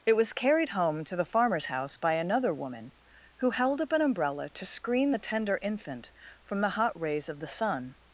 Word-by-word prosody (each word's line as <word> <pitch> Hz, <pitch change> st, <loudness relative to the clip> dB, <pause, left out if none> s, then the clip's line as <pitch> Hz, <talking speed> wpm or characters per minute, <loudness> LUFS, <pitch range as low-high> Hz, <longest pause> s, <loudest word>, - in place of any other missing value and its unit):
It 225 Hz, -, +6 dB
was 225 Hz, 0 st, +3 dB
carried 305 Hz, +5 st, +3 dB
home 160 Hz, -5 st, 0 dB
to 155 Hz, -, -7 dB
the 180 Hz, -1 st, 0 dB
farmer's 225 Hz, -4 st, +2 dB
house 130 Hz, +2 st, +1 dB
by 165 Hz, -1 st, +1 dB
another 175 Hz, +6 st, +1 dB
woman, 125 Hz, -3 st, -10 dB, 0.5 s
who 255 Hz, -1 st, +2 dB
held 265 Hz, +5 st, +1 dB
up 315 Hz, -, -3 dB
an 315 Hz, 0 st, +4 dB
umbrella 145 Hz, -, 0 dB
to 190 Hz, -, -7 dB
screen 250 Hz, +8 st, +1 dB
the 255 Hz, -, +2 dB
tender 215 Hz, -1 st, -1 dB
infant 200 Hz, -, -7 dB, 0.3 s
from 200 Hz, 0 st, -4 dB
the 205 Hz, -, +3 dB
hot 225 Hz, +4 st, 0 dB
rays 150 Hz, -2 st, -3 dB
of 150 Hz, -2 st, -8 dB
the 160 Hz, -, -8 dB
sun. 135 Hz, -, -2 dB
200 Hz, 205 wpm, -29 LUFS, 150-240 Hz, 0.5 s, It